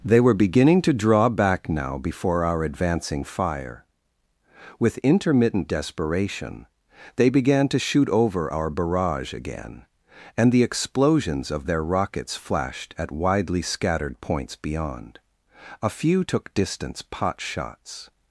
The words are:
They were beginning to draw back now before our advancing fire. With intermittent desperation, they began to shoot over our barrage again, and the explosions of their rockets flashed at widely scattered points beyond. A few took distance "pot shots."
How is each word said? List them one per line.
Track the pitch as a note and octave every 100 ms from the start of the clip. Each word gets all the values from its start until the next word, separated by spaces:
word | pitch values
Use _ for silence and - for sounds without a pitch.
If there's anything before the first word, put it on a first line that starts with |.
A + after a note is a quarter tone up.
They | F#2 A#2
were | B2
beginning | G2 G2+ B2 C#3 F3+
to | E3+
draw | C3 A2 A2 A#2+
back | G#2+ G2 F#2 -
now | D#2 C2+ C#2
before | D2+ - F#2+ F2
our | E2+ E2
advancing | D#2 C#2+ F2+ E2+ - D2
fire. | C#2 - F2+ D2 B1+ A#1 _ _ _ _ _ _ _ _ - -
With | A#2 -
intermittent | B2+ F#3+ E3+ C3+ A#2 G#2 D#2
desperation, | E2 D2 - D#2 F2 G2+ - B1 G#1+ - _ _ _ - -
they | B2
began | C3+ B2+ C#3 C#3
to | C3+
shoot | - D3 C#3
over | G#2+ A#2 F#2 D2+
our | D#2 D#2+
barrage | D2+ E2+ F2+ F2+ C#2 C2
again, | A#1 B1+ A1 A1 A1+ - _ _ - - -
and | A#2+
the | B2
explosions | A#2 - - B2+ C#3 D#3+ F#2 C#2+ C2
of | D2+
their | C#2 E2
rockets | D#2 F#2 G2 - B1 -
flashed | - F2+ B1+ - - -
at | E2
widely | D2 F2+ G2+ F2 F2+
scattered | - - G2 D#2+ D2 B1+
points | - D#2+ B1+
beyond. | - D#2 D#2 D#2 A#1+ A1 - _ _ _ _ - -
A | A2
few | - D3+ F#3
took | F3 A#2+ -
distance | - F#2+ - C#2 -
"pot | - - F#2 -
shots." | - - B1 - - - - _ _